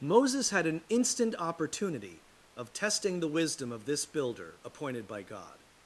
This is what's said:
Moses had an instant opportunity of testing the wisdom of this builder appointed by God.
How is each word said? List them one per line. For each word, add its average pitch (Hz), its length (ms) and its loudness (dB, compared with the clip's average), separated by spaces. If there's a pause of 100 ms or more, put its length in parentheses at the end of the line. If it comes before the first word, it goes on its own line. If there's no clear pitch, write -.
Moses 247 460 6
had 185 160 2
an 160 240 0
instant 233 460 2
opportunity 156 880 -4 (340)
of 120 160 -10
testing 202 460 0
the 165 80 0
wisdom 151 440 0
of 113 140 -10
this 143 220 0
builder 104 560 -4
appointed 123 420 -8
by 104 160 -8
God. 95 420 -16 (220)